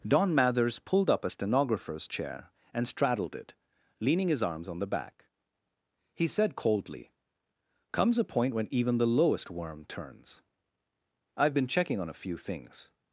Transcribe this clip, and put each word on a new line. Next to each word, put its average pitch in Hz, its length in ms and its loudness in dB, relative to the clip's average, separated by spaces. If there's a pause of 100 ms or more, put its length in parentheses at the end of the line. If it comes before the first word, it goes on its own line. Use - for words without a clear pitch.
Don 170 260 4
Mathers 123 460 2
pulled 190 300 2
up 113 140 2
a 92 60 -2
stenographer's 104 800 -2
chair - 440 -8 (220)
and 120 140 -2
straddled 107 480 0
it, - 200 -12 (440)
leaning 175 300 2
his 139 120 0
arms 85 280 -2
on 87 100 -8
the 98 80 -2
back. 87 380 -6 (880)
He 165 120 0
said 202 280 0
coldly, 90 560 -2 (800)
"Comes 226 260 4
a 233 60 2
point 123 320 0
when 110 160 0
even 120 260 2
the 117 100 4
lowest 120 440 2
worm 80 340 -8
turns. 65 560 -12 (960)
I've 143 180 2
been 135 140 2
checking 147 320 0
on 85 100 -4
a 78 40 -10
few 87 240 -6
things." 73 540 -10 (220)